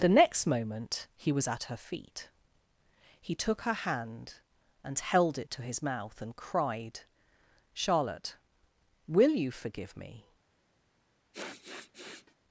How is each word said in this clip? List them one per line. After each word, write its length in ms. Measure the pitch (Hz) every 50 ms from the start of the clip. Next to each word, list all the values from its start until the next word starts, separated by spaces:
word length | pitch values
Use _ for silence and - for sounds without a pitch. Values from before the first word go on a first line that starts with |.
The 80 | - 175
next 380 | 196 269 349 - - - -
moment 580 | 170 135 117 113 110 107 110 117 - - - - _ _
he 160 | - - 156
was 160 | 143 139 131
at 180 | 127 117 120 -
her 120 | - 117
feet: 500 | - - - 123 - - - _ - - - _ _ _ _ _ _ _ _ _ _ _ _ _ _ _ - - _
he 140 | - - 165
took 260 | - - 220 220 -
her 240 | - 240 220 - -
hand, 480 | 185 151 120 113 113 113 117 120 - - - _ _ _ _ _ _ _ _ -
and 140 | 135 139
held 400 | - - - - 180 175 165 143
it 140 | 131 - -
to 100 | - -
his 220 | 120 127 117 - 156
mouth, 400 | 143 127 117 101 107 - - 110
and 120 | 113 117
cried," 680 | - - - - 180 151 131 110 113 117 113 - - - _ _ _ _ _ _ _ _ _ _ _ _ _ _
Charlotte, 600 | - - - 180 160 139 110 80 - - - - _ _ _ _ _ _ _ _ _ _ _ _ _ _ -
will 220 | 156 180 247 302
you 200 | 311 226 143 127
forgive 460 | 120 - - 113 - - 90 - -
me 320 | 101 95 98 117 113 - _ _ _ _ _ _ _ _ _ _ _ _ _ _ _ _ _ _ _ _ _ _ - - - - - - - - - - _ _ - - - - - _ _ _ _ _ _